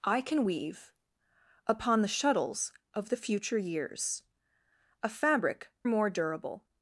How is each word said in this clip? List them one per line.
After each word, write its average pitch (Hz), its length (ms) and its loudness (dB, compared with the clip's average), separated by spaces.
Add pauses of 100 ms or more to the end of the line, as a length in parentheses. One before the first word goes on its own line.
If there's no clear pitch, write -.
I 226 180 2
can 277 240 2
weave 170 480 -4 (720)
Upon 226 340 2
the 208 80 2
shuttles 208 640 0 (220)
of 214 160 -6
the 247 80 2
future 208 400 0
years 170 640 -4 (800)
A 220 60 0
fabric 254 640 0 (140)
more 214 240 2
durable. 160 540 -4 (180)